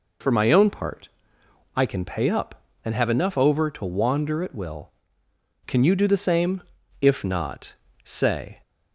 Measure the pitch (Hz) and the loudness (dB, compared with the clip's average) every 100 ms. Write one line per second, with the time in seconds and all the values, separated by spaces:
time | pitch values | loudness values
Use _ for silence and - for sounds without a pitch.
0 | _ _ 139 113 110 170 208 - 78 - | _ _ 0 4 4 6 4 0 -8 -8
1 | - _ _ _ _ _ _ - 135 95 | -20 _ _ _ _ _ _ -2 -2 -2
2 | 90 - 131 220 - - _ _ 113 110 | -6 -2 -2 -2 -6 -16 _ _ -6 -2
3 | 117 120 190 143 139 147 156 - 95 90 | 0 0 0 2 2 2 -2 -4 -4 0
4 | 117 143 151 156 180 - 85 78 - _ | 0 0 -2 -4 -6 -6 -8 -8 -14 _
5 | _ _ _ _ _ _ - 127 139 190 | _ _ _ _ _ _ -2 2 4 4
6 | 202 190 - 170 175 190 - _ _ _ | 2 2 2 0 0 -4 -10 _ _ _
7 | 139 135 95 90 76 - - - _ _ | 2 2 -2 -2 -4 -8 -18 -20 _ _
8 | - - 127 80 58 - _ _ _ | -10 0 0 0 -8 -16 _ _ _